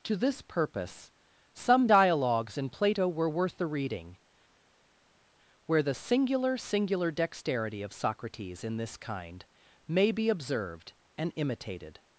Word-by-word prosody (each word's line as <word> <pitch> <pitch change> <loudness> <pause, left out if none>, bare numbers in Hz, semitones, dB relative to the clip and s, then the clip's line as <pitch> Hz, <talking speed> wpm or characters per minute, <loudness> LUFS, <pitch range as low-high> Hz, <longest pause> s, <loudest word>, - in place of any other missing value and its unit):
To 215 - -1
this 260 +7 0
purpose, - - -4 0.4
some 250 0 +5
dialogues 140 - +5
in 135 -2 -3
Plato 205 - +2
were 165 -2 0
worth 180 +4 -1
the 180 - -1
reading, 135 - -5 1.5
where 155 -1 +3
the 140 -1 0
singular 260 - +1
singular 195 -7 0
dexterity 115 -10 -3
of 100 -1 -9
Socrates 105 -3 -6
in 110 0 -4
this 115 0 -6
kind 90 -4 -10 0.4
may 190 +6 +4
be 225 0 -1
observed 105 - -3 0.2
and 165 +2 -3
imitated. 110 - -6
155 Hz, 130 wpm, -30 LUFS, -, 1.5 s, some